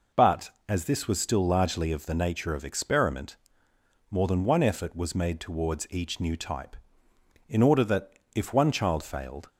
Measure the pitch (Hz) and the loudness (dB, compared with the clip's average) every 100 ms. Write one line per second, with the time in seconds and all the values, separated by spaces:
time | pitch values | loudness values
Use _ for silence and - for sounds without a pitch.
0 | _ - 117 76 - _ - 98 - 143 | _ 4 4 4 -8 _ -2 -2 0 -2
1 | - 95 - 107 90 90 90 - 80 76 | 0 -2 0 2 4 4 2 0 -2 -2
2 | - 82 87 85 85 73 71 - - 147 | -2 0 0 -2 -6 -6 -6 -8 -2 0
3 | 104 65 - - _ _ _ _ _ _ | 0 -2 -12 -16 _ _ _ _ _ _
4 | _ 95 92 92 95 165 131 - 85 82 | _ -2 2 2 2 4 2 0 -8 -6
5 | 85 95 87 82 - 80 80 78 - 90 | -4 -2 -2 -4 -8 -4 -2 -4 -6 -6
6 | 85 - 85 82 - 71 - - - _ | -6 -4 -4 -4 -6 -8 -10 -18 -20 _
7 | _ _ _ _ _ 110 127 139 110 98 | _ _ _ _ _ 4 6 6 4 0
8 | - _ _ - - 127 151 - 98 80 | -2 _ _ -4 0 2 2 2 0 0
9 | - 71 65 69 - | -4 -10 -8 -12 -14